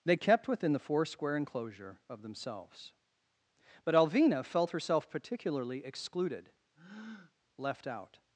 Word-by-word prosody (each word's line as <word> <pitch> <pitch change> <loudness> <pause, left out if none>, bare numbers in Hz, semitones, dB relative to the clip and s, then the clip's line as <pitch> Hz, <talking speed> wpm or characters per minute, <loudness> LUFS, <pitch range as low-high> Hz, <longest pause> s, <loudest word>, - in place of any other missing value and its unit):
They 175 +1 +5
kept 225 - +5
within 200 - +1
the 140 - +1
four 150 +3 +1
square 155 -2 -3
enclosure 105 -9 -7
of 120 -4 -13
themselves. 110 -2 -11 0.9
But 165 - +2
Alvina 160 - +6
felt 170 +2 0
herself 160 -2 0
particularly 140 - -5
excluded, 180 +7 -5 1.1
left 140 +1 -6
out. - - -10
155 Hz, 120 wpm, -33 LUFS, 130-175 Hz, 1.1 s, Alvina